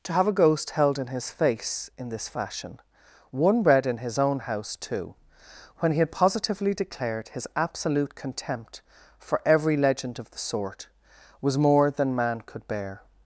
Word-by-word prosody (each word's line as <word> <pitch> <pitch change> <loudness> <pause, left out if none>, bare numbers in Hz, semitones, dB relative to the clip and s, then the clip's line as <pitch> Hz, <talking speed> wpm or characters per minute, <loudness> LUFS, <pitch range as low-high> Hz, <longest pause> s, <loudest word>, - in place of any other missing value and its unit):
To 180 - -6
have 185 +3 +4
a - - +4
ghost 155 -6 +4
held 145 -2 +3
in 135 -2 -4
his 125 -1 -5
face - - -1
in 125 -1 -9
this 110 -2 -6
fashion, - - -7 0.5
one 185 - +3
bred 135 -9 +6
in 120 -3 -1
his 120 0 -6
own 140 0 +2
house, 110 -4 -5
too, - - -7 0.6
when 165 -1 +2
he 155 - 0
had 165 -1 +3
positively 200 +1 +2
declared 120 - -5
his 125 - -7
absolute 155 -3 -1
contempt 130 -4 -7 0.4
for - - -2
every 155 -1 +5
legend 135 -3 +1
of 120 - -12
the - - -12
sort, 95 -1 -5 0.5
was 140 0 0
more 145 0 +6
than 140 -2 0
man 120 -2 0
could - - -15
bear. 100 -2 -7
140 Hz, 170 wpm, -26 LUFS, 120-160 Hz, 0.6 s, bred